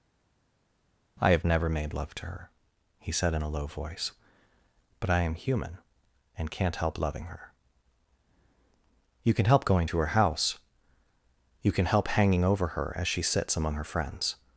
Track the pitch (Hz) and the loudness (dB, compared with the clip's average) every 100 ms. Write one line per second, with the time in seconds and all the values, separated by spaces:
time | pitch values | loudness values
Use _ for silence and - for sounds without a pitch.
0 | _ _ _ _ _ _ _ _ _ _ | _ _ _ _ _ _ _ _ _ _
1 | _ - 95 85 85 82 82 78 76 80 | _ 0 4 4 4 2 2 -2 -2 -6
2 | 71 - 85 90 - _ _ _ _ _ | -6 -8 -10 -12 -14 _ _ _ _ _
3 | - - 87 80 76 76 71 - 76 80 | -6 0 0 0 -2 -4 -6 -8 -10 -8
4 | - _ _ _ _ _ _ _ _ _ | -10 _ _ _ _ _ _ _ _ _
5 | 92 87 85 82 - 123 67 87 _ _ | 0 2 2 -2 -2 -2 -4 -12 _ _
6 | _ _ _ - 80 - 90 - 82 - | _ _ _ -8 -6 -2 -2 0 -4 -2
7 | 78 - 85 - - _ _ _ _ _ | -4 -4 -10 -14 -18 _ _ _ _ _
8 | _ _ _ _ _ _ _ _ _ _ | _ _ _ _ _ _ _ _ _ _
9 | _ _ 117 110 104 139 - 92 82 85 | _ _ 0 2 4 4 6 2 2 0
10 | 78 107 98 78 - - _ _ _ _ | 2 2 2 0 -6 -6 _ _ _ _
11 | _ _ _ _ _ _ 104 101 90 107 | _ _ _ _ _ _ 0 2 2 2
12 | - - 101 90 90 98 85 - 71 - | 2 2 4 4 4 2 0 -2 -6 -4
13 | 90 - 82 101 - 82 80 76 78 85 | -4 -2 -2 -2 -2 -2 -2 -2 -4 -4
14 | 69 - - - _ | -6 -6 -8 -8 _